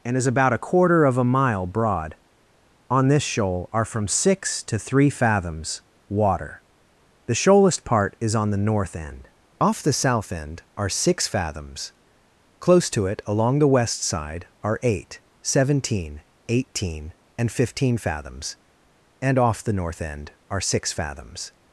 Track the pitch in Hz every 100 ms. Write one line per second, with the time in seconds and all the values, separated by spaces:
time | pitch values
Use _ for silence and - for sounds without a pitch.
0 | 117 127 127 123 131 113 - 180 180 170
1 | 143 123 123 131 135 101 92 107 113 90
2 | 78 - _ _ _ _ _ _ _ 127
3 | 135 143 - - 95 90 87 110 110 113
4 | 104 - 190 190 - - - 110 - 135
5 | 139 - 117 104 90 80 78 - _ _
6 | _ 101 104 82 71 - _ _ _ _
7 | _ _ - 120 185 202 196 - - 113
8 | 98 - 113 110 107 101 104 107 92 85
9 | 76 67 - _ _ _ 190 226 156 -
10 | 139 120 - 87 76 85 _ - 101 -
11 | - - - 104 82 76 71 67 - _
12 | _ _ _ _ _ _ - 180 - 120
13 | 92 104 - 104 113 143 151 131 117 -
14 | - 90 76 85 - _ 107 110 123 92
15 | - - _ _ - 143 135 143 - 107
16 | 78 76 _ _ - 120 131 - 92 78
17 | 76 - _ - 120 - 120 - 131 117
18 | - 76 67 65 - - _ _ _ _
19 | _ _ 131 131 120 104 - 101 85 80
20 | 80 73 73 _ _ 98 - 123 - -
21 | 80 71 60 - - _ _